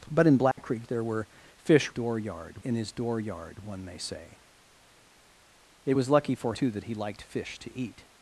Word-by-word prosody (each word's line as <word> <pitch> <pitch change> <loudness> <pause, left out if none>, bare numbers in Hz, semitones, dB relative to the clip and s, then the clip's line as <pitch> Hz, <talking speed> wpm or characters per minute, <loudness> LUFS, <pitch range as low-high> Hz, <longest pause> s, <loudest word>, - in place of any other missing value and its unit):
But 165 +1 +6
in 140 -4 +10
Black 130 +1 +3
Creek 120 -3 -4
there 120 -3 -2
were 110 -1 -3 0.3
fish - - +5
dooryard 110 -5 -5
in 120 - -1
his 110 -2 -3
dooryard, 110 -5 -5
one 95 -2 -11
may 90 - -13
say. - - -9 1.5
It 135 - +3
was 135 0 +3
lucky 145 -2 +5
for 120 -1 -3
too, 135 +4 +1
that 100 -3 -7
he 115 - -6
liked 105 -2 -6
fish - - -7
to - - -14
eat. 125 -5 -8
115 Hz, 185 wpm, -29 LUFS, 105-130 Hz, 1.5 s, in